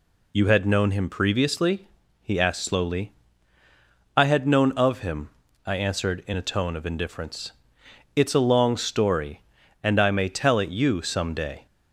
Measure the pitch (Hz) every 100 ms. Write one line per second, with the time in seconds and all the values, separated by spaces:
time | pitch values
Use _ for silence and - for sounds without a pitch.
0 | _ _ _ 101 98 104 101 101 104 98
1 | 90 - 98 107 143 - 170 196 - _
2 | _ _ - 92 90 - - 92 87 90
3 | 107 _ _ _ _ _ _ _ _ _
4 | _ - 139 147 135 139 135 127 131 123
5 | 95 76 76 _ _ _ - 95 98 95
6 | 98 90 - 95 - 104 87 82 85 82
7 | 85 - 80 - - _ _ _ - -
8 | _ - 139 143 123 123 120 117 - -
9 | 104 85 73 - _ _ _ _ 110 104
10 | 101 98 95 - 143 117 98 95 143 92
11 | - 95 85 82 76 67 _ _ _